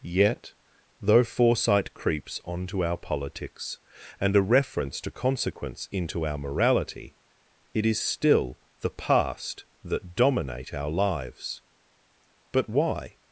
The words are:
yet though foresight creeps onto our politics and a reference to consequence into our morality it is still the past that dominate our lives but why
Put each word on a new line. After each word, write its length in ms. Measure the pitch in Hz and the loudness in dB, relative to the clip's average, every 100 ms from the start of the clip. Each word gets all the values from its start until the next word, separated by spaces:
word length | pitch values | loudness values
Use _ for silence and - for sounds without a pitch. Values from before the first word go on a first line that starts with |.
yet 520 | 87 87 202 - - _ _ _ _ _ | 0 4 4 2 -10 _ _ _ _ _
though 220 | 104 113 | 6 6
foresight 680 | 120 - 120 120 - 101 - | 4 4 4 4 4 2 2
creeps 460 | - - 78 - - | -4 -2 -2 -6 -12
onto 380 | - 87 90 98 | -6 -6 -4 -2
our 140 | 85 87 | -2 -2
politics 800 | - 73 71 - 71 - - - _ - - - | -4 -4 -4 -8 -12 -10 -14 -14 _ -20 -20 -2
and 160 | 98 | 2
a 60 | 98 | 4
reference 600 | 98 127 139 - 69 - | 4 2 2 -4 -4 -6
to 100 | - | -10
consequence 760 | - 127 135 95 - 69 - - | -4 -2 -2 -4 -6 -10 -10 -8
into 340 | 95 85 87 | -4 -4 -2
our 120 | 78 73 | -2 -2
morality 800 | 71 73 120 123 78 - 55 _ _ _ _ _ _ | -4 0 2 2 0 -10 -16 _ _ _ _ _ _
it 120 | 107 | 0
is 140 | 107 110 | 0 0
still 600 | - - 151 113 64 62 _ _ | -4 0 4 4 2 -8 _ _
the 80 | - | -6
past 760 | - - 131 71 60 - - - _ | -6 0 2 2 -6 -10 -12 -18 _
that 320 | 85 85 90 87 | -4 -4 -4 2
dominate 580 | 131 120 69 62 65 | 2 2 -4 -6 -8
our 160 | 73 73 | -4 -2
lives 720 | 82 101 78 64 - - - _ _ _ _ _ _ _ _ _ | 0 0 -2 -6 -10 -14 -14 _ _ _ _ _ _ _ _ _
but 160 | 131 117 | -2 0
why 500 | 117 160 82 69 _ _ | 0 0 -2 -8 _ _